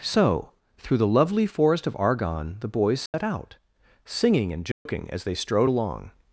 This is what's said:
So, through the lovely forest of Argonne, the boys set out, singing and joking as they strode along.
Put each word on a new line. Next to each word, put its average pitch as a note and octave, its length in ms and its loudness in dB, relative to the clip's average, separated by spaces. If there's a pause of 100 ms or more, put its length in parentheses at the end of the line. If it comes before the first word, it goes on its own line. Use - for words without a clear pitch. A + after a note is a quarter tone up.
So, B2 460 0 (300)
through - 180 0
the G#2+ 160 4
lovely F3+ 320 4
forest D#3 400 0
of C#3 100 -4
Argonne, F#2 640 -2
the A2+ 60 -6
boys A2 320 2
set - 240 -6
out, - 340 -6 (460)
singing C#3+ 480 2
and E2+ 140 -6
joking - 460 -8
as - 140 -8
they F#2 100 -2
strode A2+ 340 2
along. G2 440 -2 (220)